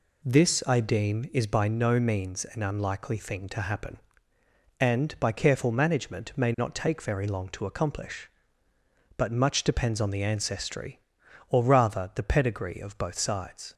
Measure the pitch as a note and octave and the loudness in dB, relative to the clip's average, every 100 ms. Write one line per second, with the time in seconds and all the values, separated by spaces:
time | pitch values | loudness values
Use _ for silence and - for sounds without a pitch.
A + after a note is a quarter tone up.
0 | _ _ C#3 C3 F3 - - B2 A2+ A2 | _ _ 4 6 6 2 2 2 2 0
1 | G#2 G#2+ B2+ C3+ G#2+ A2 G#2 A2+ A#2+ A#2+ | 2 -2 -2 -2 0 2 2 2 2 4
2 | A#2 G#2 F#2+ F#2 - A2 G2+ G#2 G2+ G2 | 2 0 -4 -8 -10 -4 -4 -2 -2 -4
3 | - A2 - G2+ F#2+ - F#2 G#2 - - | -6 -8 -6 -8 -6 -6 -4 -6 -8 -14
4 | _ _ _ _ _ _ _ _ B2+ A#2+ | _ _ _ _ _ _ _ _ 2 2
5 | D3+ - A#2 - D#3 C3 B2 A2+ D#3+ D3+ | -2 0 -2 2 2 4 0 2 0 0
6 | - F2+ A2 - A#2+ A#2 A#2+ - D#3+ D#3+ | -4 -10 -10 -2 0 0 -4 -2 -4 -2
7 | - G2 G2+ F#2+ F#2 - G2 - D#3 - | -4 -2 -2 -4 -6 -6 -8 -2 -2 -2
8 | F#2 - - _ _ _ _ _ _ _ | -10 -14 -16 _ _ _ _ _ _ _
9 | _ - G#2+ A#2 C#3 - - C3 A#2+ A2 | _ -4 -2 2 2 2 0 2 0 0
10 | G#2 G2 G2+ G#2+ - G2 - - - - | 0 0 0 0 -2 -6 -8 -8 -12 -16
11 | _ _ _ - - B2+ A#2+ C3+ A2+ G2+ | _ _ _ -20 0 2 6 6 6 0
12 | F#2 - - D#3 B2 - F#2 - G#2 - | -6 -6 2 2 2 -2 -8 -8 -12 -6
13 | F2+ - - G2+ F2+ - - | -6 -4 -2 -4 -6 -14 -18